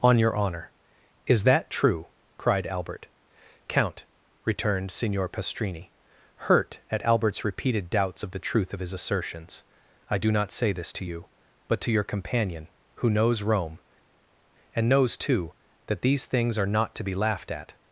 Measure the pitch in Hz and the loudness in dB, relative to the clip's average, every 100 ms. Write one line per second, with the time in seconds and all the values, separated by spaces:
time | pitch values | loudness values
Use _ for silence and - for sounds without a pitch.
0 | 123 120 113 104 101 85 - _ _ _ | 6 6 4 2 -2 -2 -12 _ _ _
1 | _ _ - 117 110 147 - - 135 82 | _ _ 0 4 4 2 0 0 2 0
2 | - _ _ - - 98 92 92 90 90 | -6 _ _ -4 0 0 -2 -6 -6 -10
3 | - _ _ _ - _ - 147 101 - | -14 _ _ _ -20 _ -2 0 0 -4
4 | - _ _ _ - 104 110 95 92 - | -20 _ _ _ -4 -2 0 -2 0 -2
5 | 110 98 92 - - - 101 82 87 _ | 0 -2 -2 -4 -4 -4 -4 -6 -14 _
6 | _ _ _ _ - 165 - - _ 110 | _ _ _ _ 2 2 2 -12 _ -4
7 | - 117 107 - 107 - 131 113 87 104 | 0 2 2 -2 -4 -2 -2 -2 -2 0
8 | 98 - 98 92 - 113 92 90 90 92 | 0 -2 -6 -6 -2 0 0 -4 -6 -4
9 | - 98 - 82 82 - _ _ _ _ | -2 -2 -4 -10 -8 -8 _ _ _ _
10 | _ 104 107 107 104 - 110 90 85 - | _ 0 2 2 0 0 0 0 -4 -6
11 | 90 85 - _ _ _ - 113 - 107 | -6 -8 -12 _ _ _ -4 -2 2 0
12 | 104 104 - 123 101 82 80 _ _ - | 2 -4 -2 -2 -2 -4 -12 _ _ -2
13 | 120 107 113 113 104 104 82 82 _ _ | 2 4 4 2 2 0 0 -8 _ _
14 | _ _ _ _ _ _ _ - 113 135 | _ _ _ _ _ _ _ -2 4 4
15 | 131 - - 117 82 _ _ _ - 104 | 4 0 0 0 -2 _ _ _ -4 0
16 | 131 139 - 127 117 107 98 107 110 - | 2 2 0 0 0 0 0 2 0 -2
17 | 98 92 107 101 - 76 76 - _ | -4 0 0 -2 -6 -10 -10 -20 _